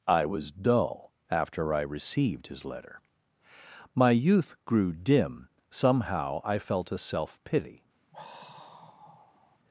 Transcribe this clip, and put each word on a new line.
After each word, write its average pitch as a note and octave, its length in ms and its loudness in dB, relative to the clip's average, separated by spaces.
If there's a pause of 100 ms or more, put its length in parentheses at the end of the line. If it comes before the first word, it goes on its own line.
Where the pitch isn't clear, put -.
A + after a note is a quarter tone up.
I E2 180 4
was D#2 260 -6
dull G2 600 0 (180)
after D#2+ 440 -2
I D2+ 80 0
received D2 680 -4
his - 180 -14
letter. - 360 -14 (920)
My B2+ 180 6
youth D#3+ 440 2 (100)
grew G2+ 260 2
dim; E2 580 0 (200)
somehow F#2+ 720 0
I G#2 140 -2
felt F#2+ 340 -4
a F#2+ 60 -4
self - 460 -6
pity. - 400 -6 (1900)